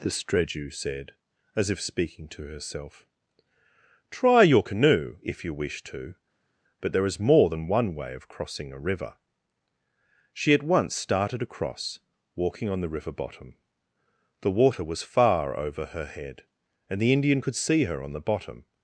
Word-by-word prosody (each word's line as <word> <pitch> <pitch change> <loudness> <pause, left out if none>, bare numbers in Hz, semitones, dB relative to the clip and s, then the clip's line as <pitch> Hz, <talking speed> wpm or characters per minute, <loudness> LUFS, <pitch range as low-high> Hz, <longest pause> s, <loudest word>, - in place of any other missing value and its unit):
The - - -2
Stredu 75 -3 -2
said, 70 0 -7 0.4
as - - 0
if - - -2
speaking 80 - -4
to - - -13
herself, 75 -1 -11 1.0
"Try 250 -2 +6
your 170 -11 +8
canoe - - +3
if - - -7
you 85 - -5
wish 75 -1 -7
to, 65 - -11 0.7
but - - -3
there 95 - +2
is 95 -3 -2
more 145 +10 +6
than 80 0 -6
one 105 -3 +1
way 70 -4 -9
of 65 - -16
crossing 70 -2 -9
a 65 - -14
river." 90 +5 -5 1.1
She 150 - +4
at 145 - +3
once 180 +4 +2
started 100 +2 -1
across, - - -6 0.3
walking 90 +5 -3
on 95 -1 -3
the 85 -3 -5
river 75 - -7
bottom. 65 -2 -11 0.8
The 100 -1 -1
water 120 -8 +4
was 80 0 -5
far - - +2
over 75 -1 -6
her - - -8
head, 70 -2 -13 0.5
and 95 +3 -4
the 120 +3 +5
Indian 140 0 +3
could 130 -1 -4
see 160 +2 +3
her 70 - -6
on 70 +1 -10
the 75 0 -10
bottom. 105 -2 -4
90 Hz, 165 wpm, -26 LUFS, 75-125 Hz, 1.1 s, your